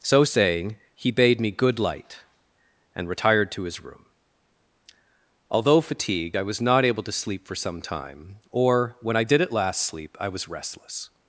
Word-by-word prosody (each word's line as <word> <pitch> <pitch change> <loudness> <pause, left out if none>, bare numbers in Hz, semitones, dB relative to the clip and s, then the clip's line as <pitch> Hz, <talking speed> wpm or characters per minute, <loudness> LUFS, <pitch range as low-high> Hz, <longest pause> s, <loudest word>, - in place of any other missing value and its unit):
So 135 +1 +6
saying, 100 -6 +1 0.2
he 125 - -1
bade 120 0 +5
me 110 -2 -1
good 125 +4 +1
light, 105 - -5 0.7
and 90 -1 -6
retired 105 +1 +3
to 100 - -7
his 85 -1 -8
room. - - -20 1.4
Although 145 +8 +5
fatigued, 100 - -3
I 95 - 0
was 105 +2 -5
not 125 +2 +5
able 115 -3 +1
to - - -9
sleep 95 -2 -5
for 95 - -9
some 90 -3 -6
time, 75 +6 -11
or 125 -1 +2
when 115 0 -2
I 115 - +4
did 145 +7 +4
at 180 - 0
last 95 -3 0
sleep 80 -1 -5
I 100 - -4
was 95 -2 -7
restless. - - -9
110 Hz, 175 wpm, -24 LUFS, 95-125 Hz, 1.4 s, So